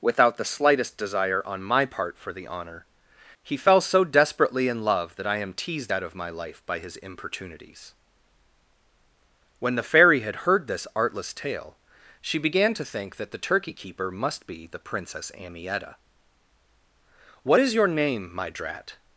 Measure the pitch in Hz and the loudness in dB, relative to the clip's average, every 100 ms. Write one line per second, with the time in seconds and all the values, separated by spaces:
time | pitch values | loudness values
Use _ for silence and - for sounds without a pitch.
0 | 117 113 120 - 110 - 147 139 117 - | 2 6 4 4 -6 2 4 4 0 -6
1 | 104 98 95 95 - 95 98 127 135 - | -4 0 0 0 -2 -8 0 2 2 -2
2 | 87 - - 90 - 87 85 82 _ _ | -6 -6 -12 -10 -10 -10 -10 -14 _ _
3 | _ _ - - - 139 196 190 - 185 | _ _ -20 -20 -8 2 6 6 6 2
4 | 180 143 151 - - 127 127 117 107 95 | 6 6 4 4 2 2 0 0 2 2
5 | 87 - 101 104 98 92 - 160 104 95 | 0 -6 -2 -2 -4 -6 -6 -6 -2 -4
6 | 87 90 85 82 82 78 - 87 87 - | -4 -8 -8 -8 -10 -12 -8 -8 -8 -14
7 | 95 92 85 - 92 80 82 - - _ | -14 -12 -12 -10 -12 -14 -20 -20 -20 _
8 | _ _ _ _ _ _ _ _ _ _ | _ _ _ _ _ _ _ _ _ _
9 | _ _ _ _ _ _ 123 123 - 156 | _ _ _ _ _ _ -2 -2 4 8
10 | 175 143 107 - - 190 131 92 - 110 | 8 6 0 -4 2 0 0 -6 -4 -2
11 | 117 98 - - 143 95 76 _ _ _ | 0 -2 -8 -8 -6 -6 -10 _ _ _
12 | - _ - 160 151 175 214 214 143 113 | -20 _ -4 -2 0 2 2 0 -6 -6
13 | 98 - 104 107 - 185 - - 95 87 | -8 -8 -10 -8 0 0 -2 -12 -14 -6
14 | 95 92 135 - - 82 82 85 - 107 | -6 -2 -4 -4 -10 -14 -12 -16 -8 -8
15 | 85 78 - - 92 85 90 98 - - | -8 -12 -12 -14 -14 -10 -6 -6 -8 -18
16 | _ _ _ _ _ _ _ _ _ _ | _ _ _ _ _ _ _ _ _ _
17 | _ _ - - - 180 269 226 202 156 | _ _ -20 -10 4 6 6 4 2 2
18 | 147 117 90 87 87 - 80 80 - - | 0 0 -4 -6 -6 -6 -8 -8 -14 -20
19 | _ | _